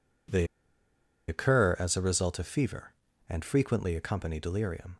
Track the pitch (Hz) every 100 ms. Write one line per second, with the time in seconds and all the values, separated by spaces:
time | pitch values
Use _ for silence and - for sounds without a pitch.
0 | _ _ - 95 85 _ _ _ _ _
1 | _ _ - - - 131 95 87 90 -
2 | 92 90 90 - 90 - 135 - - _
3 | _ _ - 82 - 139 131 107 95 80
4 | - 101 85 80 87 98 107 82 90